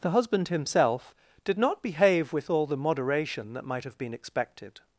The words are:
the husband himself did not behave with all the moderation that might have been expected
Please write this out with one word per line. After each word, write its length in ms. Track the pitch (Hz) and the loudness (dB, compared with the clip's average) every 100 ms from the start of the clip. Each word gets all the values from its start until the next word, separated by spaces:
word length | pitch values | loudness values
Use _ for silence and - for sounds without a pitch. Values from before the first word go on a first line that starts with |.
the 100 | 180 | 2
husband 360 | 214 233 196 180 | 0 2 -2 0
himself 640 | 170 139 180 127 127 - _ _ _ | -2 0 4 4 2 -8 _ _ _
did 140 | - 196 | -4 2
not 240 | 254 415 | 0 0
behave 500 | 220 156 196 175 151 | -8 4 4 4 0
with 180 | 156 - | -4 0
all 160 | 160 147 | 0 0
the 100 | 139 | -2
moderation 760 | 151 156 127 147 156 - 107 | 0 0 0 0 -2 -8 -10
that 140 | 123 127 | -10 -8
might 180 | 127 | -8
have 140 | 127 - | -8 -10
been 160 | 123 | -10
expected 680 | 113 - - 120 - 101 - _ | -10 -6 -4 -4 -8 -20 -20 _